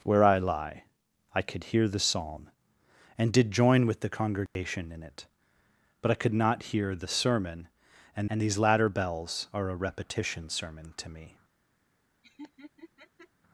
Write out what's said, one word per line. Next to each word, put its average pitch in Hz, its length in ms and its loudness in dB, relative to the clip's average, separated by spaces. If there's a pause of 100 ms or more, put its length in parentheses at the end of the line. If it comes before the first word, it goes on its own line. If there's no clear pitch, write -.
Where 104 200 6
I 98 160 8
lie 78 460 -4 (500)
I 95 80 0
could - 220 -10
hear 113 220 2
the 101 120 -2
psalm, 78 500 -4 (680)
and 113 120 2
did 113 200 6
join 123 340 6
with 110 140 -2
the - 100 -4
congregation 95 840 -6
in 82 120 -14
it; - 240 -18 (760)
but 113 80 2
I 117 60 4
could 113 180 0
not 113 380 2
hear 98 240 -2
the 90 120 -10
sermon, 90 600 -2 (480)
and 104 140 -4
and 107 120 -2
these 104 200 0
latter 107 320 4
bells 87 640 -6
are 98 160 -4
a 90 60 -6
repetition 87 760 -6
sermon 80 460 -10
to - 120 -14
me. 80 300 -18 (2250)